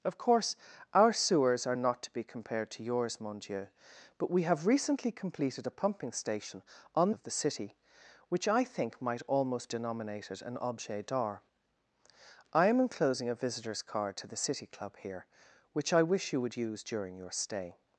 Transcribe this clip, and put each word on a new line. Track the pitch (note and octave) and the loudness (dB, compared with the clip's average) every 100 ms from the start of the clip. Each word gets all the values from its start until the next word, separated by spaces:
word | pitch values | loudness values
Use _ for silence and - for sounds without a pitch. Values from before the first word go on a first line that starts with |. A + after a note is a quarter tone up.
Of | - - | -4 -2
course, | - A#3 - - - - - | 4 4 2 -8 -14 -20 0
our | F#3+ A3+ | 6 6
sewers | G#3+ - E3 B2+ B2 B2+ | 6 4 6 6 4 0
are | |
not | B2 B2 B2 | 2 2 0
to | - | -6
be | A#2+ | -6
compared | A2+ A#2+ G#2+ A2 G#2+ | -6 -10 -4 -4 -4
to | - | -6
yours, | A2+ A#2+ A#2+ - | -2 0 -2 -4
mon | G#2+ G#2 | -8 -10
Dieu, | - G2 G2 _ - - - _ | -8 -8 -8 _ -20 -20 -20 _
but | - | 0
we | F3+ | 2
have | E3 D#3+ E3+ | 4 2 4
recently | C#4 - C#4+ A#3+ | 4 2 0 -2
completed | - F#3 - C#3 B2+ B2 | -4 -8 -2 -2 -2 -8
a | |
pumping | - G3+ G3+ B2+ | -2 -2 -2 -8
station | - - G#2+ - F#2+ _ - - | -6 -4 -4 -6 -14 _ -20 -4
on | - F#3 | 2 2
of | G#3+ | 2
the | - | -6
city | - D3+ - G2+ _ _ - - - _ | -2 -2 -2 -10 _ _ -20 -20 -20 _
which | F3 G#3+ | -2 2
I | A3 | 2
think | B3 - A#2 - | 0 -2 -4 -2
might | B2 A#2+ - | -4 -4 0
almost | C#3 C3 B2 - | 0 2 -2 -4
denominated | A#2 A#2 A2+ A2 G#2 - F#2+ | -4 -4 -4 -6 -8 -8 -10
an | - B2 | -8 -4
objet | B2 A#2 - G#2 G#2 | -4 -6 -8 -8 -4
d'art. | C3+ G#2+ G2+ _ _ _ _ _ _ _ _ - - _ | -2 -2 -4 _ _ _ _ _ _ _ _ -20 -20 _
I | D#3 F#3+ | 4 6
am | B3 | 6
enclosing | B3+ - C#3+ B2+ A#2+ | 2 2 2 2 -2
a | |
visitor's | A#2 B2+ A#2 A2 G#2 | -2 -2 -2 -6 -6
card | - A2 G2+ G2 | -4 -2 -2 -4
to | G#2 | -12
the | - | -6
City | - C#3 A2+ | -4 -4 -6
Club | - G2+ - | -10 -12 -8
here, | G2 F#2 - _ - _ _ | -10 -10 -12 _ -20 _ _
which | D3+ - | -4 4
I | E3+ | 4
wish | E3 F#3+ - | 4 2 0
you | C#3 | -2
would | A#2+ A#2+ | -2 -2
use | A2+ G#2+ | -4 -4
during | - A2 F#2+ F#2 | -4 -4 -4 -10
your | F2+ | -10
stay. | - - G#2 F2 F2+ _ | -8 -4 -6 -6 -14 _